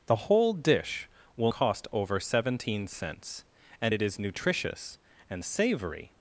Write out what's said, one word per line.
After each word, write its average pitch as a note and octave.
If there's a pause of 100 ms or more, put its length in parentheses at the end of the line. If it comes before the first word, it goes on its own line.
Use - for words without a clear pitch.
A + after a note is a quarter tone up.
The A2+
whole A3+
dish D3+ (280)
will A#2
cost A2+
over G2
seventeen A#2
cents, - (360)
and A2
it G#2+
is G#2
nutritious - (320)
and F2+
savory. A#2+ (100)